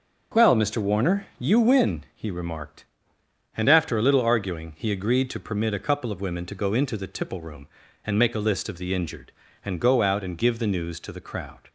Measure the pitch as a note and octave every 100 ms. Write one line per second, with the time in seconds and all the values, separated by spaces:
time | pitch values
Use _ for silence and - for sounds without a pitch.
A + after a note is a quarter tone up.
0 | _ _ _ A3 A3 A#2 G#2+ A#2 G2+ G#2
1 | C#3 G3 - _ B2+ A3+ A3+ C4+ C3+ D2+
2 | - _ G#2+ F2 E2+ D#2+ D2 - _ _
3 | _ _ _ _ _ - A2 D#3+ - A2
4 | B2 C#3 A#2 A#2 F#2+ E2 E2 D#2+ A2 G2
5 | G2+ B2+ C3 G2+ - G#2 A2 G2+ - C#3+
6 | A#2 F#2 F#2+ E2+ F2 G2 G2+ A2 C#3+ G2+
7 | F#2+ - E3+ F2+ D#2+ C#2+ C#2+ _ - _
8 | - G#2 A#2 A2 G#2+ F#2+ - F#2 F2+ F#2
9 | E2 C#2+ C2 _ _ _ G2+ F2+ A#2+ C3
10 | G2 G2+ F#2+ E2 A#2+ A#2 A2 F#2 E2+ E2
11 | - F2+ - G2 D2 C#2+ -